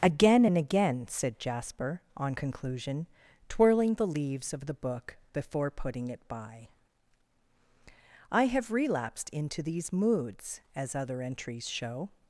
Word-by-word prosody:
"Again 215 +8 +9
and 200 -6 +6
again," 165 -6 +2
said 125 -5 -2
Jasper, 125 +6 -5
on 140 -1 -3
conclusion, 135 +3 -5 0.4
twirling 225 0 +6
the 220 -2 +1
leaves 140 -3 -3
of 140 -2 -8
the 155 - -4
book 125 -2 -7 0.2
before 145 0 -2
putting 125 -3 -7
it 120 - -12
by, 115 0 -12 1.6
"I 245 +5 +5
have 250 -3 -1
relapsed 265 +6 -1
into 150 +2 -4
these 165 +3 -4
moods, 195 - 0 0.2
as 135 +1 -5
other 130 -2 -4
entries 120 -2 -7
show. 125 +11 -5
140 Hz, 130 wpm, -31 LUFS, 125-185 Hz, 1.6 s, Again